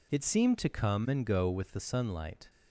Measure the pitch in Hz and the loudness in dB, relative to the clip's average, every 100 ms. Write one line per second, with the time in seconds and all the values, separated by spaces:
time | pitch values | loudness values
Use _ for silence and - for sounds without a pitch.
0 | _ 147 - 214 247 247 160 - 110 101 | _ -4 0 2 4 2 -2 0 0 0
1 | 113 139 110 95 90 92 95 98 - 123 | 0 0 2 2 2 0 -4 -8 -4 -2
2 | 120 87 80 - - _ _ | -2 -4 -8 -12 -20 _ _